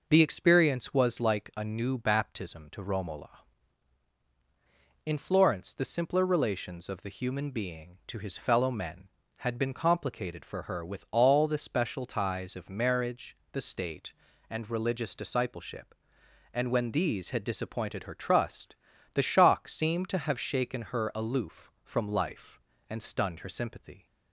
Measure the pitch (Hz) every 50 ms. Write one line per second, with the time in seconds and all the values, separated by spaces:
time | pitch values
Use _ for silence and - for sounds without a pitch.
0 | _ _ 151 160 160 - - - _ 170 175 175 165 151 135 123 - - - 135
1 | 127 123 - - 120 110 107 107 _ - _ 107 107 107 110 113 117 131 131 123
2 | - 110 107 110 110 _ _ - 101 - - - 78 76 - - 92 98 98 95
3 | 92 82 78 73 - - - - _ _ _ _ _ _ _ _ _ _ _ _
4 | _ _ _ _ _ _ _ _ _ _ _ _ _ _ _ _ _ _ _ _
5 | _ 156 151 143 - - 175 190 196 151 110 92 - - - - 135 - - -
6 | 170 - - 185 185 180 180 165 131 110 98 - - - 87 87 - - 95 87
7 | - 101 - - 123 127 131 139 147 143 127 117 101 90 82 80 78 87 90 -
8 | _ - - 107 92 98 - - - - 120 120 127 131 127 107 90 87 87 -
9 | - - _ _ _ _ _ _ - 127 123 120 135 135 131 - - 165 175 170
10 | - - - - 104 90 82 82 - - - 92 87 - 95 87 82 87 98 95
11 | - _ - 117 123 131 139 147 156 151 151 143 - - - 131 120 - - 135
12 | 127 - - 110 101 95 92 92 92 90 - 92 - - 95 104 120 127 127 123
13 | 123 120 120 120 - - - _ _ _ - 123 - - - - 92 85 78 -
14 | - - _ _ _ _ _ _ _ _ 113 117 113 104 117 113 113 117 120 110
15 | 117 - - - 110 - - 123 127 123 - 85 - - - - - _ - _
16 | _ _ _ _ _ _ _ _ _ _ - 120 127 123 120 123 123 117 113 156
17 | 190 165 113 95 87 - - 117 98 123 113 - 117 - - 123 110 104 - 98
18 | - - 85 - - - 190 156 92 82 - - - _ - _ _ _ _ _
19 | _ _ _ 139 135 - - 190 185 156 101 - _ - - - 156 160 165 175
20 | 185 - - 170 - 156 135 - - - - 131 127 - - 123 110 - - 120
21 | 110 104 - 110 113 113 131 131 98 80 - - - - _ _ _ - - 120
22 | 107 104 104 98 85 76 - - - - - _ _ _ _ _ _ _ 110 113
23 | - - - - 107 92 85 80 - 92 - - 120 117 - - _ - 82 95
24 | _ _ _ _ _ _